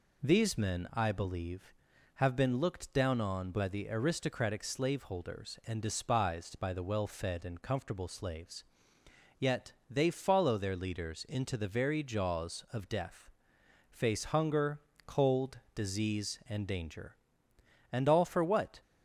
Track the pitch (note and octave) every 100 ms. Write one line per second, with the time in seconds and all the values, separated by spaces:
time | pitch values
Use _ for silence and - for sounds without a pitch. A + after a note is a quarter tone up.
0 | _ _ B2+ G3 G#3+ - G2+ F2+ F2+ -
1 | A2 G2 F#2+ F2+ E2+ F2+ - _ _ _
2 | _ - C3+ B2+ C3 B2 F3 - - C#3
3 | C3 B2 G2+ F#2+ F#2 G#2 G2 G2+ G#2+ A2+
4 | C#3+ - D#3 - A2 G#2 - - C3 C#3
5 | - F2+ F2 F2+ A2 - - A2 G#2+ -
6 | - A#2 F#2+ E2 - - F#2+ F#2 F2+ G#2+
7 | G#2 - G2 E2+ F2+ F2 - C3+ - G2
8 | F2+ - F#2+ D#2+ F2 - - _ _ _
9 | - - - _ C3 B2+ - - _ A#2
10 | E3 - - F#3+ D#3+ G#2+ G2 F#2+ F#2 F2
11 | E2 D#2+ - B2+ C3 A2+ G2+ A2+ C3+ D#3
12 | C#3 A2 F#2 E2+ E2+ - - A#2+ F2+ G#2
13 | E2+ - - _ _ _ _ _ _ -
14 | A#2+ G#2 - D#3 D#3 D3+ D3 D3 _ -
15 | - - C3+ C3 C3+ - _ - G2+ G2
16 | G#2+ G#2 G2+ - - G#2 G2 F#2 D#2+ F#2
17 | - _ _ _ _ _ _ _ _ A#2+
18 | C#3 D#3+ F3 F3+ E3 G#3 G#2+ - _ _